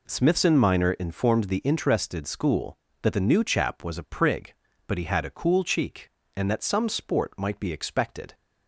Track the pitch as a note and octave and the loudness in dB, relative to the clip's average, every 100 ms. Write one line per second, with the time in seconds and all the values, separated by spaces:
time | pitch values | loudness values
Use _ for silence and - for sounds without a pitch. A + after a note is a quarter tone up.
0 | - - C3 F3 F3 D3+ G#2 F#2 F2+ - | -10 0 2 4 4 4 4 4 2 0
1 | E2+ - A#2+ A2+ G2 F#2+ C3+ D#3+ C#3+ A2 | -6 0 2 2 0 -2 0 0 2 0
2 | - E2 C#2+ - D3+ F#2+ G#1 - _ _ | 0 -8 -8 -4 0 0 -2 -12 _ _
3 | A2+ G2+ F#2+ F#3+ - - C2 - E2+ D#2+ | 0 2 2 2 2 0 -2 -4 -8 -8
4 | - - D#3+ E2 - _ _ _ - F2+ | -10 0 0 0 -8 _ _ _ -6 -4
5 | E2+ F#2 C#2+ - E3+ F#3 F3+ - A#2+ - | 0 -2 -2 -4 0 0 0 -4 -4 -8
6 | - _ _ - G3 G#2+ - G#3 A#3 - | -20 _ _ -4 -2 -2 0 -2 -2 -6
7 | - D3+ - - G2 G#2 F#2+ D2+ - - | -2 -2 -2 -4 -6 -4 -6 -6 -4 -4
8 | A#2+ - - - _ _ | -4 -8 -14 -18 _ _